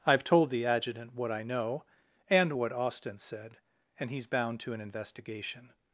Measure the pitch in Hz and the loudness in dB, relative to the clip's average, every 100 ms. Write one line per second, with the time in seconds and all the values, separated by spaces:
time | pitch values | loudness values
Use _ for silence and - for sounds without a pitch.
0 | - 139 - 170 151 123 120 120 123 113 | 4 4 6 6 6 2 2 2 0 -8
1 | 120 120 117 107 113 127 113 139 _ _ | -10 -6 -4 -4 -4 -2 -2 -4 _ _
2 | _ _ _ 185 175 135 117 123 123 - | _ _ _ 4 4 0 -2 0 -2 -2
3 | - 104 - 110 110 113 _ _ _ - | -8 -8 -10 -10 -14 -20 _ _ _ -10
4 | 127 139 117 131 117 117 - 110 104 107 | -6 -6 -2 -2 -2 -4 -8 -8 -8 -10
5 | 104 - 113 110 - 123 123 _ _ | -10 -12 -12 -10 -10 -12 -18 _ _